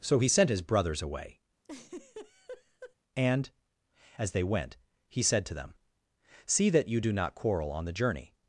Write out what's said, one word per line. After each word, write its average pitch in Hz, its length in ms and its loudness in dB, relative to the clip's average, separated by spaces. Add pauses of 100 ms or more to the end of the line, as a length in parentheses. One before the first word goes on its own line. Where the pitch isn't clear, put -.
So - 160 2
he 123 100 4
sent 180 240 4
his 95 140 0
brothers 85 400 0
away, 73 380 -10 (1800)
and, 131 320 0 (680)
as 107 140 -4
they 92 100 2
went, 92 340 -2 (300)
he 123 160 -4
said 104 240 2
to - 80 -10
them, 67 200 -10 (680)
"See 208 260 2
that 156 180 4
you 113 120 0
do 107 140 0
not 92 220 0
quarrel 85 360 -2
on 80 140 -6
the 85 80 -6
journey!" 95 400 -4 (160)